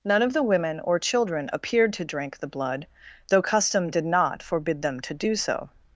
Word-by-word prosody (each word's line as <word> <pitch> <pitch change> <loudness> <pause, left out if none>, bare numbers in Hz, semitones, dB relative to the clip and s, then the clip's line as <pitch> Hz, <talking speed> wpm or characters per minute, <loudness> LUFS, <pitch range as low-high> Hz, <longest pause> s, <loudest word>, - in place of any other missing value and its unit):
None 205 +2 +4
of 250 +1 +1
the 310 - +2
women 170 - +1
or 175 +2 +1
children 170 - 0
appeared 225 -2 +2
to 180 -5 -5
drink 145 -2 -7
the - - -7
blood, 135 +1 -5 0.4
though 195 0 +6
custom 200 -3 +2
did 165 0 -1
not 180 +2 +2
forbid 165 -3 -3
them 140 -4 -2
to 155 - -7
do 215 +9 -1
so. 215 - -2
175 Hz, 200 wpm, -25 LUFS, 150-205 Hz, 0.4 s, though